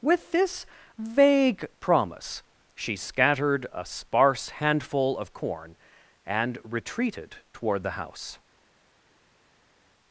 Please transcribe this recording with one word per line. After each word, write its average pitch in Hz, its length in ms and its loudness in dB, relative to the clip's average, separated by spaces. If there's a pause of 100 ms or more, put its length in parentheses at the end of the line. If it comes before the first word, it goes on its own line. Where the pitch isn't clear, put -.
With 320 300 0
this 359 340 0 (320)
vague 262 680 4 (140)
promise 113 600 0 (320)
she - 220 -6
scattered 139 760 0
a 90 100 -8
sparse - 640 2
handful 139 680 0
of 101 160 -8
corn 82 420 -8 (500)
and 113 380 -2
retreated 117 760 -6 (160)
toward 101 280 -2
the 90 100 -4
house. - 480 -12 (1700)